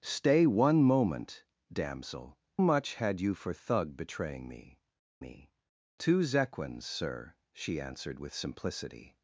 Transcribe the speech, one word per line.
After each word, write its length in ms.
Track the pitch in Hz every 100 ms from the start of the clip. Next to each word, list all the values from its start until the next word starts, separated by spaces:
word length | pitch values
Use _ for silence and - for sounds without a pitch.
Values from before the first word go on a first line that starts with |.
Stay 420 | - - 139 156
one 380 | 165 101 139 156
moment, 600 | 131 131 107 65 57 - _ _ _
damsel! 640 | - 76 67 - 64 65 - _ -
Much 360 | 180 143 -
had 260 | - 110 95
you 140 | 98
for 180 | 92 92
thug 440 | 85 - 113 80 69
betraying 500 | 69 - 80 67 64
me 320 | 58 64 64 _ _ _ _
me?'' 300 | 64 62 - _ _ _ _ _
Two 240 | - 180
zequins, 600 | 156 139 131 - 71 60
Sir,' 500 | - - 78 60 58 _ _
she 280 | - - 80
answered 380 | 67 67 73 67
with 160 | 71
simplicity. 800 | - 76 - 90 - - 58 - _